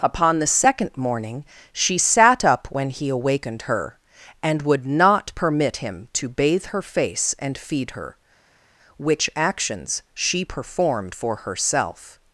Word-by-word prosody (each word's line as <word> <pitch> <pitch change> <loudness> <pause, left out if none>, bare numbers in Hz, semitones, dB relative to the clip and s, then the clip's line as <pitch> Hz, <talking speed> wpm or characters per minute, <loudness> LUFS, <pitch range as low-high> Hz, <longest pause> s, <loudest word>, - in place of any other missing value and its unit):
Upon 165 -1 +2
the 155 - -1
second 260 - +3
morning 125 +1 -5 0.3
she 185 - +1
sat 230 +7 +7
up - - +3
when 135 0 -3
he 135 +2 -6
awakened 130 -3 -3
her, - - -4 0.4
and 155 -2 -1
would 145 -3 +1
not 180 +9 +4
permit 150 -4 0
him 110 -4 -10
to 135 - -2
bathe 145 +9 +1
her 200 - -5
face - - -1
and 135 -1 -6
feed 140 -5 -6
her, - - -13 0.8
which - - +1
actions - - -2
she 180 +1 0
performed 135 - -3
for 115 +1 -5
herself. - - -3
145 Hz, 140 wpm, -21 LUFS, 130-170 Hz, 0.8 s, sat